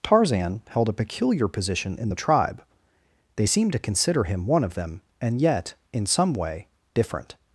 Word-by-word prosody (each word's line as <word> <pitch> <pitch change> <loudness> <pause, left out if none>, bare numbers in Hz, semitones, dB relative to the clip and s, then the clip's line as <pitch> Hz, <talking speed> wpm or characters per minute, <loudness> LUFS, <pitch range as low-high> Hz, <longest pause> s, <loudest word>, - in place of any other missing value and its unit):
Tarzan 110 - +3
held 115 -1 +1
a - - -1
peculiar 210 - 0
position 95 -2 -3
in 115 -1 -4
the 95 - -3
tribe. 90 - +2 0.7
They 105 - +1
seemed 210 - +3
to - - 0
consider 130 - +2
him 95 -2 -4
one 165 +5 +4
of 90 - -4
them 85 +1 -8 0.2
and 120 +3 -1
yet 160 -2 +1 0.2
in 110 -5 -3
some 175 - +3
way 80 -7 -6 0.3
different. - - -2
110 Hz, 175 wpm, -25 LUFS, -, 0.7 s, one